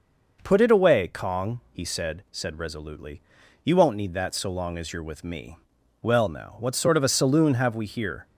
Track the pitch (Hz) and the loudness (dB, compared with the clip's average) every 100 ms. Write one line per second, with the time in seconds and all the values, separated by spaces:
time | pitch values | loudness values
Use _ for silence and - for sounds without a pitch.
0 | _ _ _ _ - 196 233 208 185 123 | _ _ _ _ 2 4 6 6 8 6
1 | 85 - 98 92 98 120 _ - 85 - | 2 -4 -4 -2 -4 -6 _ -10 -8 -4
2 | 82 78 - - 90 78 82 78 76 76 | -6 -6 -12 -8 -8 -6 -8 -8 -12 -14
3 | 73 71 _ _ _ _ - 180 127 104 | -14 -16 _ _ _ _ 2 4 4 2
4 | 101 87 92 - 101 90 87 85 82 87 | -4 -4 -4 -6 -6 -6 -6 -6 -8 -8
5 | 78 76 87 85 60 - _ _ _ _ | -10 -10 -10 -10 -12 -20 _ _ _ _
6 | 110 120 104 69 50 - 120 - 175 160 | 0 2 2 -4 -14 -8 -6 0 2 2
7 | 135 - 135 151 156 123 127 113 107 - | 2 2 2 4 4 2 0 -2 -8 -6
8 | 101 64 - | -6 -8 -14